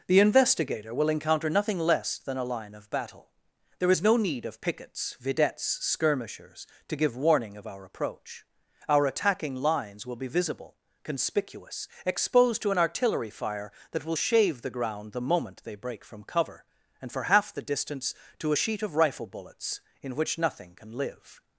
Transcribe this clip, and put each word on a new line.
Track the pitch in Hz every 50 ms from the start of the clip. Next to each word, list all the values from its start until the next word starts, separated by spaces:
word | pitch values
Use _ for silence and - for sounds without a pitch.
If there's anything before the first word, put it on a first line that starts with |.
| _
The | - 185 190
investigator | 208 208 202 262 254 - - - 156 123 123 110 104 110 117
will | 135 151 156
encounter | 156 156 151 156 160 151 160 156
nothing | 160 202 208 - 202 175
less | 165 165 160 120 104 - -
than | - _ 143 131
a | 131 127
line | 123 123 113 107 104 104
of | 104 104 _
battle; | - 139 123 110 - 87 - _ _ _ _ _ _ _ _ _ _
there | _ 180 180
is | 185 151
no | 170 214 233
need | 240 214 185 143 120 110
of | 113 - _
pickets, | - - - - 92 _ _ - - - - _
videttes, | 120 135 131 156 151 135 - -
skirmishers, | - - - - - - - - 160 156 147 131 117 104 - - 90 - _ - - _ _ _ _
to | - 156
give | 135 156 139 113
warning | 123 139 165 160 135 117 104 101
of | 104 98
our | 110 98 98 95
approach; | 90 - - 151 120 95 _ _ - - - _ _ _ _ _ _ _ _ -
our | - 147 147 147
attacking | 135 - - - 202 185 - 165 143 131
lines | 127 135 151 165 147 113 101 101 104 -
will | 123 123
be | 117 131 123
visible, | 127 175 175 165 127 - 90 78 _ _ _ _ _ _ _
conspicuous, | - 139 131 - - _ - - - - 104 90 - - - - _ - - -
exposed | 185 180 - - - - 247 247 247 220 -
to | - 202
an | 196
artillery | 185 170 165 - - 254 233 185 139 117 107
fire | - - 127 110 104 104 104 104 _ - - _
that | - - 135
will | 160
shave | 165 147 - - 226 226 208 185 143 120
the | 120 127 110
ground | 123 120 113 107 104 107 107
the | - 123 123
moment | 135 170 170 127 95 92 - _
they | 117 107
break | 101 - 123 117 - -
from | - 120 104 104
cover, | - - 170 160 110 90 - _ _ _ _ _ _ _ _
and | 131 123
for | - 139
half | 113 127 185 208 196 -
the | - 147
distance | 117 - 143 - - - 147 135 - - - - - - _
to | _ - 151
a | 151
sheet | 143 - 226 220 202
of | 214 190 151
rifle | 156 165 147 - - 120
bullets | 101 107 104 92 85 - _ - - - - _ _ _ _
in | - 135 123
which | 135 156 - -
nothing | 165 170 147 - - 92 90 87
can | - 110 110
live. | 110 127 139 117 - - _ - - - _ _ _